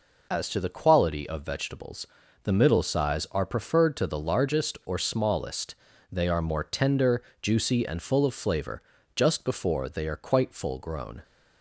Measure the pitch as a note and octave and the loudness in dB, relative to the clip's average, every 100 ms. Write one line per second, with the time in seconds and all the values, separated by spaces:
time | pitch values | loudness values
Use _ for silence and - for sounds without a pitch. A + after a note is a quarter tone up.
0 | _ _ _ F3 - G3+ F2+ - D#3 D#3 | _ _ _ -4 -2 -4 -4 0 6 6
1 | E2+ D2 D2 D#2+ D2 C#2+ - D2+ - - | 6 0 -6 -6 -6 -6 -6 -10 -12 -12
2 | - _ _ _ - F#2+ B2 G2+ - - | -14 _ _ _ 0 4 6 6 2 0
3 | D2 D2+ - G2 F#2+ A#2 - E3 E3 D3+ | 0 -2 -2 -4 -2 -4 0 2 2 0
4 | F2+ D2+ D#2 F#2+ C3+ D3+ - - - F2+ | -4 -2 0 0 2 0 -4 -8 -6 -4
5 | - A2+ G#2+ F2 - - - - _ - | -2 0 0 0 -2 -8 -10 -14 _ -20
6 | _ F2 F2 E2+ E2 D#2 - - C3+ C#3 | _ -2 0 0 0 -2 -4 0 0 4
7 | B2+ A#2+ - _ - A2 - A#2+ - E2+ | 2 2 -4 _ 0 0 2 0 0 -6
8 | - C3+ C#3+ - G#2 D#2+ C2+ A1 _ _ | 0 2 2 0 -2 -2 -2 -12 _ _
9 | _ - C#3 - - - F#2 C#2+ C2 - | _ 2 2 2 -4 -2 -2 0 -2 -4
10 | D#2 D2+ - C3 B2+ - D2+ C2 E2 D#2 | -4 -6 0 2 2 -4 -6 -6 -8 -8
11 | A1 A#1 - _ _ _ | -8 -12 -18 _ _ _